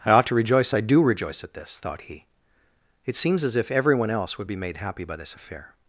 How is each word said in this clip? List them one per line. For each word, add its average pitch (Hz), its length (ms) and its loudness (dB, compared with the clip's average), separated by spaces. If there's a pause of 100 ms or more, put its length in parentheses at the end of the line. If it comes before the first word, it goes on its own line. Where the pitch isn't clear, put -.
"I 110 60 4
ought 120 160 8
to 123 80 -2
rejoice 120 380 2
I 107 80 2
do 131 200 4
rejoice 95 420 -2
at - 100 -16
this," - 260 -10
thought 76 220 -8
he. - 240 -18 (800)
"It 123 100 -4
seems 170 280 2
as 120 120 -2
if 117 160 0
everyone 131 380 2
else 107 280 -4
would 98 120 -8
be 101 80 -6
made 90 220 -6
happy 92 260 -8
by 82 120 -8
this 78 180 -10
affair. - 400 -16 (140)